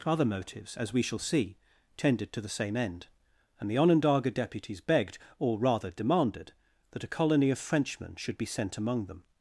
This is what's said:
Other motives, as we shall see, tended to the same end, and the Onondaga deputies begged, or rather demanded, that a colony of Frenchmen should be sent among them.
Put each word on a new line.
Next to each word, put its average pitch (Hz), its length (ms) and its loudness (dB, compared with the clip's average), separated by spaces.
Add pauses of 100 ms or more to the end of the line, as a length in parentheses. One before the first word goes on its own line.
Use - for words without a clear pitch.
Other 160 200 2
motives, 101 520 -4
as 110 180 -4
we 123 100 4
shall 110 160 -4
see, 104 380 -2 (400)
tended 110 360 0
to 120 80 -6
the 101 80 -10
same 104 280 -4
end, 92 300 -4 (520)
and 104 100 -6
the 113 80 0
Onondaga 147 540 4
deputies 110 500 -6
begged, 127 380 0 (200)
or 113 200 0
rather 113 320 0
demanded, 110 640 0 (380)
that - 120 -8
a - 40 -8
colony 151 420 4
of 131 100 0
Frenchmen 92 560 -2
should - 220 -8
be 117 80 -2
sent 101 320 -4
among 110 300 -2
them. 87 160 -16 (180)